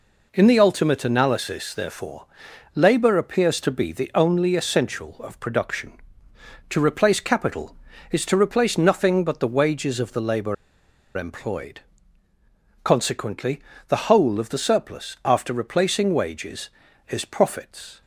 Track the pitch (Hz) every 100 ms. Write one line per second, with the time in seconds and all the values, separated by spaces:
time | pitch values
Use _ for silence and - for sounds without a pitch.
0 | _ _ _ - 214 233 202 - 156 135
1 | 123 120 135 113 - 85 - - 87 -
2 | 80 73 - _ - - _ - 175 247
3 | 226 190 - - 175 - - 131 85 -
4 | 131 - 165 175 180 180 - 165 120 -
5 | 78 - 110 - 120 117 - - - -
6 | - - - - - - - 160 147 147
7 | 214 190 - - - 80 76 - - -
8 | - 156 - 190 202 240 240 - 170 175
9 | 190 185 165 147 123 127 151 147 143 120
10 | 113 123 113 113 104 101 _ _ _ _
11 | _ 92 85 - 113 90 76 - _ _
12 | _ _ _ _ _ _ _ _ - 131
13 | - 123 113 95 127 143 - - _ -
14 | - 220 135 104 113 135 - 190 - 101
15 | - - 135 123 - 123 110 175 185 -
16 | 202 156 85 82 - - - _ _ _
17 | - 117 - - 202 - - - - -